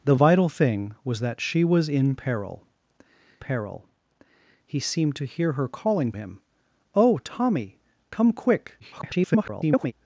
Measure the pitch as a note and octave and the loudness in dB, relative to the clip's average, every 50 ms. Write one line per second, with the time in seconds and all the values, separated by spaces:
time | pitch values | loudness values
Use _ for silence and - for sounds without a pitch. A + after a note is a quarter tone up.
0 | _ C#3+ C#3 B2+ D3 D#3 F3+ F#3 F#3 D#3+ - - D#3 B2+ A2 G2+ G2+ G2+ G#2+ _ | _ 2 4 6 6 6 6 4 2 0 2 2 2 2 2 0 -4 -6 -10 _
1 | _ B2+ A#2+ G#2+ A#2+ A#2+ A#2 - - - - E3 E3+ E3+ F3 E3+ D#3+ D3+ C#3+ C#3 | _ -6 -4 -4 -4 -6 -6 -6 -8 -2 0 0 2 4 2 2 2 0 0 2
2 | C3+ C#3 C3+ - - C3+ A#2+ G#2+ G2 F#2 F2 E2+ _ _ _ _ _ _ _ _ | 2 2 0 -2 -4 -4 -4 -4 -4 -8 -12 -14 _ _ _ _ _ _ _ _
3 | _ _ _ _ _ _ _ _ - - C3+ A#2+ G#2+ G2 F#2 F2+ - _ _ _ | _ _ _ _ _ _ _ _ -8 -6 -4 -4 -4 -6 -10 -14 -16 _ _ _
4 | _ _ _ _ - _ _ _ _ _ _ _ _ _ - C#3 - - - E3 | _ _ _ _ -20 _ _ _ _ _ _ _ _ _ -6 -6 -4 -4 -2 0
5 | D#3+ D3+ C3+ - D3 B2+ - - E3+ E3 C#3 C#3 C3+ B2 - - - A3 G#3+ F#3 | 0 0 -2 -4 -10 -10 -4 -2 -2 -2 0 -2 -4 -6 -6 -4 -2 0 0 0
6 | C#3 A2+ G#2 G2+ G#2+ F#2 F#2 - _ _ _ _ _ _ _ _ _ _ _ G3 | 0 -2 -4 -6 -12 -12 -14 -18 _ _ _ _ _ _ _ _ _ _ _ 4
7 | A3+ B3 G#3 C#3 _ - - - B3 B3+ G#3 C3+ G#2 F#2+ _ _ _ _ _ _ | 4 4 4 0 _ -12 -6 -2 -2 0 0 -2 -4 -8 _ _ _ _ _ _
8 | _ _ - - A3+ A#3+ A3 - - B3+ A3+ - _ - - _ - - - - | _ _ -2 2 2 2 2 2 2 0 0 0 _ -12 -20 _ -20 -20 -16 -16
9 | - - - F3+ F#3 - - A2 G2+ - G#2 - - D#3 D3 - - B2+ - _ | -14 -6 -2 -2 0 2 2 0 0 -2 -8 -4 0 2 2 2 0 -4 -6 _
10 | _ | _